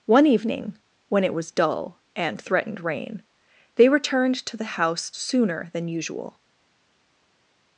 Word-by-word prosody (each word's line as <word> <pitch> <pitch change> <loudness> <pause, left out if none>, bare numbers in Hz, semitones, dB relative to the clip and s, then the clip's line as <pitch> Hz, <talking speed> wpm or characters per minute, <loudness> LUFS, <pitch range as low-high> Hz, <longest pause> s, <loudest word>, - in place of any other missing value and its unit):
One 255 +7 +8
evening, 230 -3 +1 0.3
when 200 -2 +3
it 185 - +1
was 165 0 -5
dull - - -1
and - - -3
threatened - - -2
rain, - - -6 0.5
they 240 +1 +9
returned 265 -3 +2
to 230 - -6
the 220 0 -7
house 165 -1 0
sooner 200 -10 -1
than 170 0 -5
usual. 165 -1 -7
220 Hz, 130 wpm, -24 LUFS, 170-255 Hz, 0.5 s, they